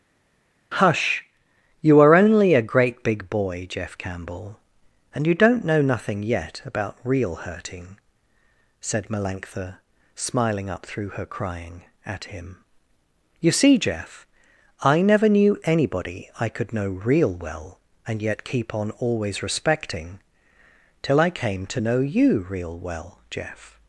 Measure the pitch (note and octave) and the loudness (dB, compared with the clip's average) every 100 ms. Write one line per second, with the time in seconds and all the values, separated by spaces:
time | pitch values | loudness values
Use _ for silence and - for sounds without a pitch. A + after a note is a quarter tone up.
0 | _ _ _ _ _ _ _ - F#3 C#3 | _ _ _ _ _ _ _ 2 2 2
1 | - - - _ _ _ _ _ D3+ D3 | -2 -4 -8 _ _ _ _ _ 6 8
2 | D3 E3+ G#3 A3 G3 C#3 A2 C3 B2 A#2+ | 10 8 8 6 6 4 4 2 2 0
3 | - G#2+ G2 G#2+ F#2+ F2 F#2 - F2 - | -2 -2 -2 -2 -2 -6 -10 -10 -10 -10
4 | F#2 F2 F2 F2+ G2+ G#2 _ _ _ _ | -10 -10 -10 -12 -14 -18 _ _ _ _
5 | _ C3+ D#3 E3+ A3 B3 E3 D#3 C#3 A#2 | _ -4 0 4 4 4 2 2 2 0
6 | - G2+ G#2 A2 D#2+ - B2+ A2+ G2+ - | -2 -6 -2 -4 -4 -14 -10 -6 -6 -8
7 | B2 C3+ G#2+ D#2+ F2+ E2+ - F2+ F2+ F#2+ | -4 -2 -2 -6 -10 -12 -14 -16 -18 -20
8 | _ _ _ _ _ _ _ _ - A2+ | _ _ _ _ _ _ _ _ -6 -6
9 | F#2 G#2 G2 F#2+ - G2+ F#2 F#2 _ _ | -4 -4 -4 -6 -10 -10 -10 -12 _ _
10 | _ - - C3 A2+ G2+ G2 F2 - - | _ -10 -4 0 0 -2 -6 -10 -10 -8
11 | G2+ - F2+ - G2 F2 E2+ F2 _ _ | -8 -8 -10 -6 -8 -8 -14 -18 _ _
12 | - G2 - F#2+ F2 F2+ _ _ _ _ | -12 -12 -12 -14 -16 -18 _ _ _ _
13 | _ _ _ _ E3 - C#4 B3+ G#2 E2 | _ _ _ _ 0 4 6 6 2 -6
14 | - - _ _ _ _ _ _ C#3 D#3 | -12 -20 _ _ _ _ _ _ 2 4
15 | G3 G#3 G#3+ G3+ G3+ G3+ - E3 A#2 F#2 | 4 4 4 6 4 2 0 2 2 -2
16 | F2 F#2 - - A2 - A2+ A2+ G2 F#2 | -6 -12 -16 -6 -6 -4 -6 -4 -4 -4
17 | G#2+ D3+ C3 F2 D#2+ D#2 E2 - _ _ | 0 2 2 -2 -10 -12 -14 -20 _ _
18 | - A2 G#2+ G#2 - B2+ A2 G#2+ G#2+ - | -8 -4 -4 -4 -4 -6 -4 -4 -6 -4
19 | A#2+ A#2 G#2 G2 G2 - D#3+ D#3 - F2+ | -2 -2 -2 -4 -6 -4 -2 -2 -4 -10
20 | E2 G2 _ _ _ _ _ _ _ _ | -10 -16 _ _ _ _ _ _ _ _
21 | - C#3+ F3 F3+ A2+ F#2 F#2+ - A2 B2+ | 0 2 2 0 -6 -4 -6 -4 0 0
22 | C#3 G3 C#4 F#3+ F#2 F#2+ E2+ E2+ F2+ E2 | 0 2 2 2 -2 -6 -6 -8 -8 -8
23 | - _ _ - F2 - - _ | -10 _ _ -10 -10 -16 -20 _